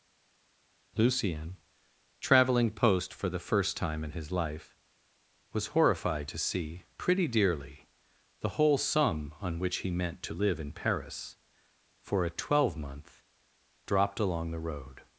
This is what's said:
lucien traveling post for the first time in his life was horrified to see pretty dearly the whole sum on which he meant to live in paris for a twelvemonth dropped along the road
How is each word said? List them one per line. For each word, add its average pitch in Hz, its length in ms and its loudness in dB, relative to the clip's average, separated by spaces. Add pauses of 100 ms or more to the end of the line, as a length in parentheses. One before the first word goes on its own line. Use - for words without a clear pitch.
(960)
lucien 92 600 0 (640)
traveling 123 500 4
post 98 420 2
for - 160 -4
the 87 120 -2
first - 360 0
time 78 280 -2
in 76 80 -6
his 76 180 -8
life 82 460 -4 (760)
was - 160 -2
horrified 90 640 2
to - 80 -10
see 82 480 -4 (140)
pretty 180 280 2
dearly 82 600 0 (540)
the 104 100 0
whole 151 260 4
sum 82 640 0
on 87 180 -2
which 90 200 -2
he 92 120 -2
meant 87 320 -2
to - 120 -8
live 90 280 0
in 73 120 -4
paris - 640 -6 (680)
for 92 240 0
a 85 60 -2
twelvemonth 76 920 -2 (640)
dropped 101 340 2
along 85 320 0
the 82 80 -4
road 71 420 -6 (160)